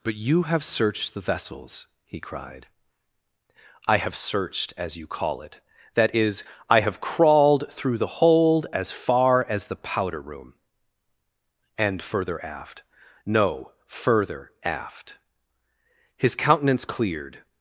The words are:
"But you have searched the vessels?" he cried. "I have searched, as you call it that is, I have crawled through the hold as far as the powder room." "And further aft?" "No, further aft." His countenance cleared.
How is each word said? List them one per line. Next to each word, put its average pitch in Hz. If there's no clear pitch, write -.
"But 110
you 131
have 156
searched -
the 101
vessels?" 69
he -
cried. 67
"I 107
have 98
searched, -
as 85
you 80
call 71
it -
that 113
is, 110
I 117
have 101
crawled 147
through 123
the 104
hold 160
as 92
far 127
as 104
the 98
powder 90
room." 69
"And 98
further 90
aft?" 73
"No, 98
further 98
aft." -
His -
countenance 143
cleared. 78